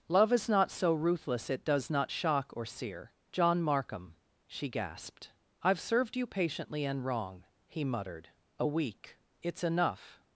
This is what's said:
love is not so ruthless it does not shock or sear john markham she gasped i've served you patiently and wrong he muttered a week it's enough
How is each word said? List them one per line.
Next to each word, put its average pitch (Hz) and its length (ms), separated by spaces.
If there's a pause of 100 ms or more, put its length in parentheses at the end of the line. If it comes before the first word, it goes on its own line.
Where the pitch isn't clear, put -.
love 208 260
is 233 160
not 196 220
so 170 220
ruthless 156 560
it 135 140
does 143 260
not 143 220
shock 147 440
or 117 100
sear 95 480 (180)
john 175 300
markham 127 540 (320)
she - 220
gasped 95 600 (300)
i've 185 180
served 233 360
you 254 100
patiently 156 600
and 135 200
wrong 98 400 (220)
he 156 160
muttered 98 460 (300)
a 151 80
week 147 500 (240)
it's - 220
enough 165 580 (140)